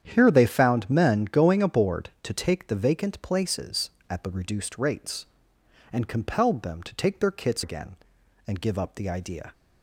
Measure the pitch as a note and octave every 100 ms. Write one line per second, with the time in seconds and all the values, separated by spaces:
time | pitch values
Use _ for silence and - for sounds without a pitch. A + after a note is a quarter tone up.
0 | - A3+ B3 C#3 A#2+ - B2+ A#2+ - D3
1 | E3 G#2 G#2 D3 E3 G3 G3 B2 G2 E2
2 | - _ - - - F3+ - G2+ B2 E3
3 | G3+ - - F#3 F3+ - - - - _
4 | _ F#2 G2 F#2 F2+ G#2 - - C#3+ A2+
5 | - - - _ _ _ _ _ - A#2+
6 | A2+ B2 - - A#3+ C#3+ F#2+ D#2+ - -
7 | F#3+ - G3+ - - - - D#2 - F#2+
8 | _ _ _ _ - F#2+ A2+ F#2+ F2 -
9 | G2 F2 F2+ E2 - _ _ _